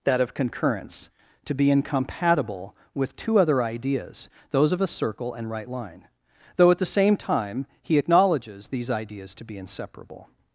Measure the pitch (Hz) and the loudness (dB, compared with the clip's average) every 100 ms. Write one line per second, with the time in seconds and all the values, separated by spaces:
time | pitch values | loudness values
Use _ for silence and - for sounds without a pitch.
0 | - 127 123 - 123 - 147 104 78 - | 0 2 0 0 -4 0 0 -2 -6 -14
1 | - _ _ _ - 135 139 139 - 139 | -16 _ _ _ -8 0 4 4 2 -2
2 | 131 - 175 170 113 95 95 _ _ 139 | -2 0 2 2 0 -8 -12 _ _ -6
3 | 135 - - 220 160 135 117 117 131 131 | -6 -4 0 2 4 2 0 -4 -4 -4
4 | 85 - - _ _ 135 151 175 190 - | -6 -14 -16 _ _ 0 2 0 -2 -2
5 | 120 - 120 120 113 110 107 127 101 85 | -4 -4 -8 -8 -8 -8 -8 -10 -10 -14
6 | - _ _ _ - - 175 175 180 - | -20 _ _ _ -12 6 6 6 2 4
7 | 196 202 - 143 104 113 139 _ - 151 | 4 4 2 -2 0 -6 -8 _ 0 0
8 | 143 170 196 151 113 101 - 127 120 113 | 6 6 6 2 -4 -14 -8 -6 -2 -4
9 | 107 104 95 - 113 101 95 - 104 - | -4 -10 -12 -12 -12 -10 -8 -8 -10 -12
10 | - - - _ _ | -18 -18 -18 _ _